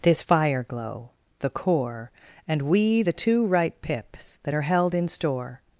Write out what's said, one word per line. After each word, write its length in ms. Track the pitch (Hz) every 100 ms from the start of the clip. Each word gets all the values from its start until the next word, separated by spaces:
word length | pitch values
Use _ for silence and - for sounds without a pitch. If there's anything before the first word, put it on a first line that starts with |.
This 200 | 170 160
fire 420 | - 165 156 131
glow, 480 | 120 120 110 107 117 _ _ _
the 80 | 135
core, 640 | - - 160 120 117 113 _ - - -
And 160 | 151
we 400 | 139 202 220 226
the 120 | 196
two 300 | - - 233
ripe 380 | 220 180 170 -
pips 560 | - 131 - - - -
That 120 | -
are 140 | 151 147
held 260 | 180 175
in 140 | 175 175
store. 540 | - 156 131 123 123 _